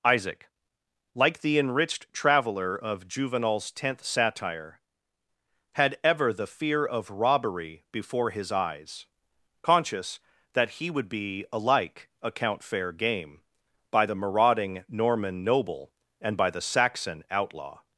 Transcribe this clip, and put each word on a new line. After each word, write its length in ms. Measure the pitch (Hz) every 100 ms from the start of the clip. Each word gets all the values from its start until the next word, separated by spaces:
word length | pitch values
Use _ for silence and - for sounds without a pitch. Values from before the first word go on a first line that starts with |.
Isaac, 440 | 120 123 92 - - _ _ _ _ _ _
like 280 | 123 143 165
the 180 | 156 147
enriched 520 | 135 127 160 - -
traveller 640 | - 151 143 120 98 92
of 320 | 98 110 98 92
Juvenal's 640 | 131 135 120 113 107 -
tenth 320 | - 135 131
satire, 760 | - 131 113 - 92 82 78 - _ _ _ _ _ _ _ _ _
had 240 | - 139 -
ever 300 | 156 160 131
the 140 | 107 101
fear 380 | - 156 151
of 240 | 143 117 104
robbery 760 | 101 120 143 120 90 80 80 _
before 400 | 113 - 123 117
his 200 | 104 95
eyes, 540 | 98 87 76 78 - - _ _ _ _ _
conscious 580 | - 170 156 98 - - _ _ _
that 180 | 131 117
he 180 | - 165
would 180 | 151 101
be 380 | 110 101 98 98
alike 560 | 113 113 135 90 - - _
account 420 | 117 - 117 101
fair 280 | - 104 90
game 500 | 85 113 107 76 73 _ _ _ _ _
by 140 | 113
the 120 | 107
marauding 720 | 98 98 104 120 110 98 92 -
Norman 560 | 110 117 117 98 92
noble, 480 | 95 135 90 71 67 _ _ _
and 160 | 107 101
by 120 | 92
the 120 | 87
Saxon 600 | - 127 123 - 95 78 -
outlaw. 520 | 98 98 78 69 - _